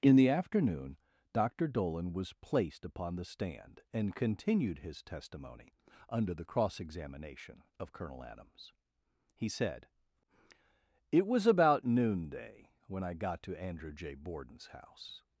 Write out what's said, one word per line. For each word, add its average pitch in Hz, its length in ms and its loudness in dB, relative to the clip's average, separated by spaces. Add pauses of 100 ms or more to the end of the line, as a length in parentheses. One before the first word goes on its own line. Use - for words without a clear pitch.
In 135 140 10
the 131 140 10
afternoon 107 680 0 (340)
Doctor 117 360 0
Dolan 90 440 -2
was 92 220 -4
placed - 520 -2
upon 87 320 -6
the 90 80 -6
stand 71 560 -10 (120)
and 107 220 -2
continued 110 640 0
his 80 240 -12
testimony - 680 -14 (400)
under 110 240 -2
the 82 120 -8
cross 110 340 0
examination 73 840 -12 (180)
of - 120 -10
Colonel 67 320 -12
Adams. - 500 -20 (600)
He 110 120 -4
said: 92 400 -4 (1200)
"It 185 160 4
was 226 180 2
about 165 400 6
noonday 107 880 0 (160)
when 95 160 -6
I 90 100 -4
got 85 300 -4
to 87 180 -8
Andrew 80 320 -8
J. 76 220 -10
Borden's 71 580 -12
house. - 480 -18 (180)